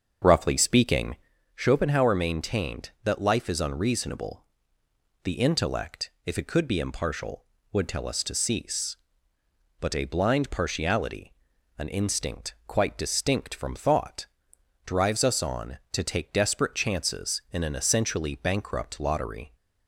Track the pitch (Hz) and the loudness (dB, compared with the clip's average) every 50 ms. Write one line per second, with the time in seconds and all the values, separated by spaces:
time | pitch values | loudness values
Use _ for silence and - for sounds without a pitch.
0 | _ _ _ _ - 90 85 - - 73 69 65 - - - 123 117 - - 62 | _ _ _ _ 8 8 8 8 6 0 2 2 2 6 6 6 6 6 2 0
1 | 57 58 62 _ _ _ _ _ _ _ _ - - 120 135 147 185 147 143 139 | 0 -4 -8 _ _ _ _ _ _ _ _ -2 4 4 4 4 4 0 2 4
2 | 131 120 104 90 85 85 82 80 - - - 110 87 65 58 - - - _ _ | 4 4 4 2 2 0 0 -2 -4 -2 -2 -2 -2 -4 -6 -10 -12 -16 _ _
3 | - 107 98 - 98 101 110 123 - - 90 78 82 71 69 71 95 123 120 - | -2 -2 -2 2 2 2 2 2 0 -2 -2 -2 -2 -2 -2 0 0 0 0 -2
4 | - - - 64 - - - - _ _ _ _ _ _ _ _ _ _ _ _ | -2 -6 -6 -6 -8 -10 -10 -14 _ _ _ _ _ _ _ _ _ _ _ _
5 | _ _ _ _ _ 95 85 - 117 147 170 - - 71 64 58 53 - - _ | _ _ _ _ _ -6 -2 2 2 2 2 2 0 0 -2 -4 -4 -6 -10 _
6 | - - _ _ _ - - 101 - - - 170 165 135 107 82 69 65 - - | -12 -12 _ _ _ -4 -4 -4 -6 0 0 0 2 2 0 0 0 -2 -4 -4
7 | - 82 78 - - 52 - - _ _ _ _ _ _ - 104 87 - - 78 | -4 -4 -4 -4 -6 -8 -10 -10 _ _ _ _ _ _ 0 0 0 0 -2 -4
8 | 60 62 62 - - - - - - - 117 95 - - - - - - - _ | -4 -4 -4 -4 -4 -4 -2 -2 0 0 -2 -2 -2 -4 -6 -4 -4 -6 -8 _
9 | _ _ _ _ _ _ _ _ _ _ _ _ _ _ _ _ - 80 - 73 | _ _ _ _ _ _ _ _ _ _ _ _ _ _ _ _ -4 -2 -2 -2
10 | 69 65 - 85 95 110 131 147 139 - - - 87 80 - - 78 85 104 110 | -2 0 0 2 2 4 4 2 0 -2 -2 -2 -2 -2 -2 -2 0 0 0 0
11 | 80 57 55 50 50 - _ _ _ _ _ _ _ _ _ - 76 - - 98 | 0 -4 -8 -10 -14 -18 _ _ _ _ _ _ _ _ _ -10 -8 -4 -2 -2
12 | 104 101 - - - 71 57 - - - - _ _ - - 110 101 - - - | -2 0 -2 -2 -4 -6 -8 -8 -12 -14 -14 _ _ -2 2 2 2 2 0 -6
13 | 80 - - - - 143 139 - - - - - - - 127 - - 147 151 131 | -6 -2 -2 0 2 2 0 0 -2 -6 -10 -6 -6 -6 -6 0 2 2 2 2
14 | - - _ - - _ _ _ _ _ _ _ _ _ _ _ _ - 90 92 | 2 -4 _ -16 -16 _ _ _ _ _ _ _ _ _ _ _ _ -2 2 2
15 | 92 104 110 110 - 131 113 - - 71 62 60 57 58 67 - _ _ - - | 4 2 2 2 2 2 2 0 -2 -2 -4 -6 -8 -10 -12 -16 _ _ -6 -4
16 | 85 - - 90 85 _ - 101 104 - - - 143 - - - - 113 98 85 | -4 -2 -2 -2 -4 _ 0 2 2 2 2 0 0 0 0 -2 -2 0 -2 0
17 | - - - 50 50 - - - _ _ - 87 82 78 71 64 - - - 113 | -2 -4 -4 -4 -6 -6 -6 -6 _ _ -4 -2 -2 -2 -2 -2 2 2 4 4
18 | 113 - - 92 78 76 69 - - 90 92 101 - - - 64 58 - - - | 2 0 -2 -2 -2 -4 -6 -2 -2 -2 -2 -2 -4 -4 -4 -4 -4 -6 -8 -4
19 | 71 71 76 - 62 55 53 55 62 - _ _ _ _ _ _ _ | 0 0 0 0 -2 -6 -8 -10 -12 -16 _ _ _ _ _ _ _